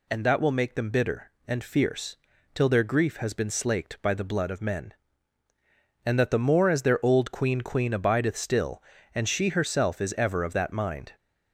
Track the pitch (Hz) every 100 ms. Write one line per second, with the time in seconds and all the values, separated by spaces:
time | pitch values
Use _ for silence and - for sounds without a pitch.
0 | _ 113 113 139 151 127 123 - 110 123
1 | 107 - - _ - 123 - 143 120 -
2 | - - _ _ _ - 135 123 110 131
3 | 165 - 113 - 107 - 120 104 - -
4 | 101 101 95 104 90 95 107 92 62 _
5 | _ _ _ _ _ _ _ _ _ _
6 | - 123 120 117 127 160 190 151 131 123
7 | 123 127 120 - 131 127 - 131 123 110
8 | 98 113 117 - - 123 73 62 _ -
9 | _ 120 113 - 196 170 151 143 104 -
10 | 98 110 117 92 85 95 90 107 101 73
11 | - - _ _ _